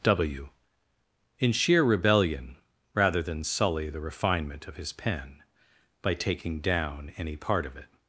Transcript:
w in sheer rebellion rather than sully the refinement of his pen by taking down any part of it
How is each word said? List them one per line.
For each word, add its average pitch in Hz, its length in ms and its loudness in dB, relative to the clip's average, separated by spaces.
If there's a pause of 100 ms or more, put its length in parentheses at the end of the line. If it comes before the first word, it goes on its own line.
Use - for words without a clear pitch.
w 78 460 2 (880)
in 123 140 2
sheer 165 320 4
rebellion 95 720 4 (380)
rather 92 260 4
than 80 220 -4
sully 80 480 0
the 78 100 -8
refinement 78 680 -2
of - 120 -12
his - 160 -10
pen 71 480 -6 (580)
by 92 140 0
taking 82 480 -4
down 73 560 -2
any 80 180 -6
part 85 300 -2
of 67 100 -12
it - 140 -20 (180)